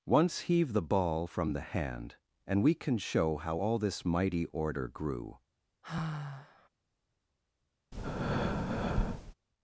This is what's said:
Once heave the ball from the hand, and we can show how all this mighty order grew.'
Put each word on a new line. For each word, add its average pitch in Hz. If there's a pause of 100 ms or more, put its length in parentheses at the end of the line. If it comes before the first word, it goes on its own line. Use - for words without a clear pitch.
Once 160
heave 170
the 101
ball 85
from 82
the 71
hand, 62 (320)
and 98
we 160
can 127
show 80
how 82
all 107
this 98
mighty 87
order 76
grew.' 60 (4000)